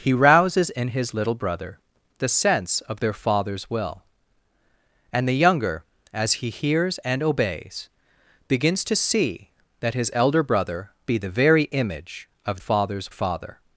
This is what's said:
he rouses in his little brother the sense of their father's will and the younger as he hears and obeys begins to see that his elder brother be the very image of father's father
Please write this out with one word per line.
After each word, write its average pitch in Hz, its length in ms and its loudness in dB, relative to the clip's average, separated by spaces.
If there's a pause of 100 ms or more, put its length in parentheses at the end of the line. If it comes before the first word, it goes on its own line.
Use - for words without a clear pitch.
he 131 120 2
rouses 165 580 6
in 123 160 -4
his 120 260 -4
little 110 220 0
brother 90 420 -6 (400)
the 131 100 -4
sense 131 640 0
of 110 120 -6
their 110 120 0
father's 101 560 -2
will 107 340 -6 (1080)
and 127 140 0
the 127 100 0
younger 135 460 2 (280)
as 107 300 -2
he 123 80 -4
hears 160 560 -2
and 131 160 -2
obeys 127 680 -2 (600)
begins 147 380 0
to 226 100 -2
see 165 540 -2 (300)
that 117 140 -2
his 123 220 -2
elder 139 260 4
brother 101 480 -2 (160)
be 117 140 0
the 95 100 -4
very 143 360 4
image 98 600 -6 (160)
of 92 160 -4
father's 101 560 0
father - 480 -4 (180)